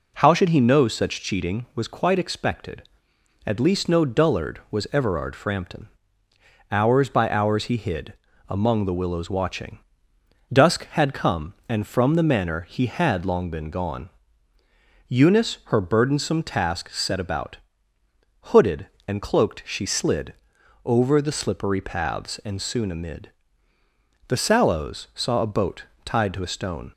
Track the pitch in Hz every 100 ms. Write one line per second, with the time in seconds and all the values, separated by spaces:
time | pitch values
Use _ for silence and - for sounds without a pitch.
0 | _ - 143 170 190 160 117 143 117 -
1 | 92 - - 95 85 104 123 - 110 -
2 | 175 185 170 - 127 - - - _ _
3 | _ _ _ _ - 107 147 196 - 170
4 | 151 113 160 98 67 - - 107 - 143
5 | 120 82 67 - 107 101 90 - 107 _
6 | _ _ _ _ _ _ _ 104 110 131
7 | 131 127 113 104 107 107 - 120 - 78
8 | - - _ _ _ 95 113 113 95 90
9 | 90 85 85 95 90 - 62 - _ _
10 | _ _ _ _ _ 123 160 - - -
11 | 143 - 139 85 78 - - 110 104 -
12 | 123 165 160 120 87 82 - - 123 -
13 | 170 92 92 90 90 80 78 90 87 65
14 | 92 _ _ _ _ _ _ _ _ _
15 | _ 123 151 214 226 - - 117 90 110
16 | 131 143 - 160 156 - 85 87 - -
17 | - 95 87 76 - - _ _ _ _
18 | _ _ _ _ - 233 117 76 92 _
19 | - 101 - 165 110 - - - 101 -
20 | 160 85 - - _ _ _ _ - 120
21 | 127 147 147 - - 95 101 98 - 92
22 | 78 52 - - 104 98 - 123 104 82
23 | 85 73 - _ _ _ _ _ _ _
24 | _ _ - 127 - 220 170 82 69 -
25 | - - - 120 110 104 92 - - _
26 | - 117 104 95 87 - 95 78 60